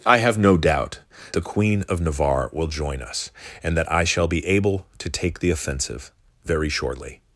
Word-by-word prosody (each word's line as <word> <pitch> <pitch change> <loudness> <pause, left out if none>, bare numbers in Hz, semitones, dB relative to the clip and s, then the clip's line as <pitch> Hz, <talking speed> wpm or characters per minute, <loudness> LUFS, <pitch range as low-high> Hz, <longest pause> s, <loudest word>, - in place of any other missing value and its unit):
I 125 - +9
have 115 -2 +3
no 100 -3 +7
doubt 80 - +1 0.3
the - - 0
Queen 105 -1 +1
of 95 -2 -1
Navarre 70 -5 0
will 80 +2 -3
join 75 -4 -5
us, - - -6 0.3
and 85 0 -1
that 80 0 0
I 85 0 +4
shall 85 0 +3
be 85 -2 -2
able 95 0 +2
to - - -6
take 90 +1 -3
the 90 - +2
offensive, 70 -5 -4 0.3
very 75 -2 -1
shortly." 60 -4 -4
85 Hz, 190 wpm, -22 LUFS, 75-95 Hz, 0.3 s, I